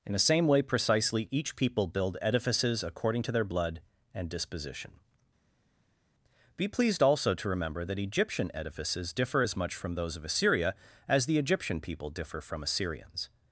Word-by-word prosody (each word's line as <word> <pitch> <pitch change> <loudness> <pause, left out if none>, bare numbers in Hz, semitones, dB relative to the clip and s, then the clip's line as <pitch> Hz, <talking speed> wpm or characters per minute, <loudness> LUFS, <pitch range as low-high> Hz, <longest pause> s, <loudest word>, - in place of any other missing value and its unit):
In 100 - -5
the 100 - -1
same 160 - +6
way 140 -1 +6
precisely 110 -4 +2
each 140 +2 -2
people 120 -6 0
build 95 +1 -2
edifices 120 0 +2
according 115 +1 -2
to 130 - -4
their 115 -1 +2
blood 85 -3 -3 0.3
and 90 -3 -6
disposition. 85 -4 -7 1.6
Be 190 +4 -1
pleased 215 - +2
also 140 +1 +5
to 105 - -5
remember 85 -2 -3
that 100 +2 -5
Egyptian 100 0 -1
edifices 90 0 -4
differ 130 +2 +1
as 110 -7 +1
much 90 -2 -3
from 85 - -6
those 85 -1 -4
of 80 - -14
Assyria 80 - +3 0.3
as 135 -2 +5
the 155 +1 +2
Egyptian 140 - 0
people 75 +1 -8
differ - - -8
from - - -8
Assyrians. - - -2
110 Hz, 165 wpm, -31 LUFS, 85-135 Hz, 1.6 s, same